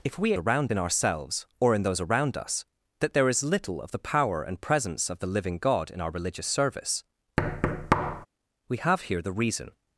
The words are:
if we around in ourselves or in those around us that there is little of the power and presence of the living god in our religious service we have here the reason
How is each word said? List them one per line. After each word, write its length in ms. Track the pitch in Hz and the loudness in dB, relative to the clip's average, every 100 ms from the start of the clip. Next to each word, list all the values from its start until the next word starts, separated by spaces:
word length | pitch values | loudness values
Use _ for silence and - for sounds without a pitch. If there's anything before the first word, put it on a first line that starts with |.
if 140 | 135 - | -6 0
we 160 | 220 190 | 0 2
around 360 | 85 131 135 | 2 2 2
in 80 | 101 | 0
ourselves 680 | 87 - 110 80 67 - - _ | 0 2 2 0 -6 -8 -10 _
or 160 | 123 | 4
in 80 | 107 | 6
those 180 | 95 87 | 2 0
around 360 | 85 117 143 - | 2 2 2 -2
us 280 | - - - _ _ _ | -6 -8 -8 _ _ _
that 120 | 151 | 0
there 160 | 147 131 | 4 4
is 140 | 123 | 4
little 400 | 143 196 - 80 | 2 0 0 -8
of 80 | - | -6
the 80 | - | -8
power 440 | - 151 127 82 | 0 2 2 0
and 180 | 73 90 | -4 -8
presence 500 | - 151 110 80 - | 0 0 0 -4 -4
of 80 | 90 | -4
the 80 | 92 | -2
living 320 | 101 92 85 | 0 0 0
god 320 | 135 113 80 | 2 2 0
in 100 | 90 | -4
our 120 | 82 | -4
religious 340 | 85 85 - - | -4 -6 -6 -4
service 560 | - 139 - - - _ _ _ - - - - - - - - - - _ _ _ _ | 0 0 -2 -6 -6 _ _ _ -2 -2 -2 -2 -2 2 2 2 -6 -16 _ _ _ _
we 100 | 123 | -2
have 240 | 165 185 | 0 0
here 200 | - 90 | 0 -4
the 100 | 90 | -2
reason 400 | 92 117 - - _ _ | -2 -2 -2 -8 _ _